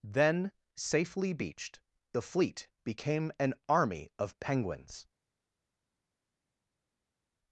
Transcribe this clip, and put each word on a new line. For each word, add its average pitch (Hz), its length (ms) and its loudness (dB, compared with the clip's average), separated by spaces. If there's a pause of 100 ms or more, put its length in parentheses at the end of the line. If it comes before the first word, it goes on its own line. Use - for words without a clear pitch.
Then, 156 480 4 (240)
safely 185 560 0
beached, 107 520 -8 (280)
the 120 120 -2
fleet - 480 -2 (120)
became 151 540 -2
an 135 160 2 (160)
army 113 480 2
of 104 220 -2
penguins. 95 680 -4 (2500)